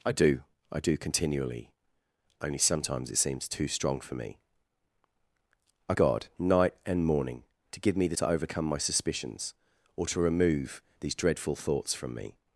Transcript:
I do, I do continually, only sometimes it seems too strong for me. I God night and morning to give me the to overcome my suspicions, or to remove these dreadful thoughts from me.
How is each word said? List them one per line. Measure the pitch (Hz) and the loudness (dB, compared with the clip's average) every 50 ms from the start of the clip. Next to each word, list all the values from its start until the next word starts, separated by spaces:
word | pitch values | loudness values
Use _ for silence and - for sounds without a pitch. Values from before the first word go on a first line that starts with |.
| _ | _
I | 117 - | -2 4
do, | - 85 78 71 65 - _ _ _ _ _ | 6 6 6 6 2 -4 _ _ _ _ _
I | - 76 | -8 -2
do | - 87 78 | 0 0 0
continually, | - - 78 76 - 87 76 73 69 65 62 60 57 57 - _ _ _ _ _ _ _ _ _ _ _ _ _ _ | 0 -2 -4 -2 0 0 0 0 0 -2 -4 -6 -8 -12 -16 _ _ _ _ _ _ _ _ _ _ _ _ _ _
only | 76 73 71 | -6 -4 -2
sometimes | 71 - - 87 78 69 - 67 64 64 58 | 0 2 2 2 0 0 -2 -4 -4 -4 -2
it | 53 - | -2 0
seems | - 69 67 65 - | 0 0 -2 -4 -6
too | - - - 78 | -8 -2 -2 -2
strong | 67 - - - 71 67 69 | -2 -2 -2 0 0 -2 -2
for | - - 65 | -6 -8 -8
me. | 62 57 52 - _ _ _ _ _ _ _ _ _ _ _ _ _ _ _ _ _ _ _ _ _ _ _ _ _ _ _ _ _ _ | -8 -8 -10 -12 _ _ _ _ _ _ _ _ _ _ _ _ _ _ _ _ _ _ _ _ _ _ _ _ _ _ _ _ _ _
I | - | -2
God | 92 - 87 69 58 57 - - _ | 4 4 4 4 4 0 -4 -10 _
night | - 90 90 92 90 92 - - _ _ | -4 2 4 6 6 6 4 2 _ _
and | 95 90 87 85 | -2 0 2 2
morning | 80 78 71 65 64 62 62 - _ _ _ _ _ | 2 2 2 0 -2 -6 -10 -14 _ _ _ _ _
to | - - | -16 0
give | - 110 85 | 0 2 4
me | 95 90 | 4 2
the | 82 85 | 2 2
to | - - - | 0 0 2
overcome | 82 78 76 - - - 80 | 2 0 0 -4 -2 -2 -2
my | 78 73 | -2 -2
suspicions, | 71 - - 78 - - 82 71 - - 60 53 - - - - _ _ _ _ _ _ _ _ | -2 -2 -2 -2 0 -2 -2 -4 -4 -8 -8 -10 -10 -12 -12 -12 _ _ _ _ _ _ _ _
or | - 87 | -4 -4
to | - - 90 | -2 0 2
remove | 85 85 82 87 90 87 78 71 67 - - - _ _ _ _ | 2 2 4 4 4 4 4 2 -2 -6 -10 -16 _ _ _ _
these | - 73 - | -6 -6 -4
dreadful | - - 85 76 - - 78 73 | 0 0 0 0 0 -4 -4 -4
thoughts | - - 82 73 69 - - - | -4 -2 -2 -2 -2 -2 -4 -6
from | - 65 64 60 | -6 -6 -8 -8
me. | 57 50 50 _ _ _ _ _ | -8 -10 -12 _ _ _ _ _